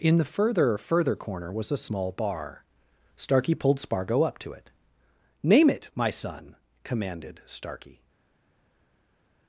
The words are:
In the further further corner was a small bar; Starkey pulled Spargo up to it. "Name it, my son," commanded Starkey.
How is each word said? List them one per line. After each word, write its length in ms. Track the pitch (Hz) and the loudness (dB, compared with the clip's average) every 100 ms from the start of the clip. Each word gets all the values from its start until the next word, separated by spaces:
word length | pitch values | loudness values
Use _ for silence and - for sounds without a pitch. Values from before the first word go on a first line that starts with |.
In 140 | 160 | 4
the 100 | 165 | 4
further 540 | 151 - 220 190 135 104 | 2 0 0 2 2 0
further 360 | - 170 143 | 0 0 0
corner 380 | 104 - 90 87 | -2 -6 -6 -6
was 220 | 104 - | -6 -4
a 120 | 143 | -2
small 280 | - 101 92 | -2 -2 -4
bar; 560 | 90 107 85 76 71 _ _ _ _ _ - | -4 -4 -4 -8 -12 _ _ _ _ _ -8
Starkey 380 | - 131 131 | 2 2 2
pulled 260 | 160 135 139 | 0 2 0
Spargo 400 | - 95 92 120 | -2 -4 -2 0
up 160 | 156 - | 0 -4
to 160 | - | -12
it. 160 | 69 _ _ _ _ _ _ _ _ | -14 _ _ _ _ _ _ _ _
"Name 280 | 151 233 311 | 4 6 6
it, 180 | - - | 2 -6
my 160 | - 113 | -4 0
son," 440 | - 92 78 - - _ _ | 0 -2 -4 -18 -20 _ _
commanded 580 | - 117 98 85 76 76 - | -6 -4 -4 -8 -12 -16 -12
Starkey. 560 | - 82 71 69 65 _ _ _ _ _ _ _ _ _ _ _ _ _ _ | -10 -10 -12 -16 -20 _ _ _ _ _ _ _ _ _ _ _ _ _ _